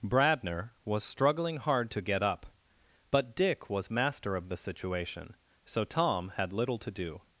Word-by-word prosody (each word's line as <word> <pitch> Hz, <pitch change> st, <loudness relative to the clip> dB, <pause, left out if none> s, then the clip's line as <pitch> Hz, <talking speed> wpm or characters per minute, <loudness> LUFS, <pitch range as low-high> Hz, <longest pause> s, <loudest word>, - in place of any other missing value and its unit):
Bradner 120 Hz, -, +3 dB
was 105 Hz, 0 st, -1 dB
struggling 155 Hz, +4 st, +2 dB
hard 130 Hz, -6 st, +1 dB
to 105 Hz, -, -2 dB
get 100 Hz, +1 st, +1 dB
up, 100 Hz, -, 0 dB, 0.6 s
but 130 Hz, -5 st, +3 dB
Dick 185 Hz, -2 st, +2 dB
was 100 Hz, 0 st, -3 dB
master 120 Hz, -4 st, +1 dB
of 90 Hz, 0 st, -5 dB
the 90 Hz, -, -4 dB
situation, 90 Hz, -2 st, -5 dB, 0.3 s
so -, -, -1 dB
Tom 90 Hz, +1 st, +1 dB
had 95 Hz, -2 st, 0 dB
little 120 Hz, +3 st, 0 dB
to -, -, -7 dB
do. 90 Hz, -6 st, -7 dB
105 Hz, 160 wpm, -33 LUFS, 95-135 Hz, 0.6 s, Bradner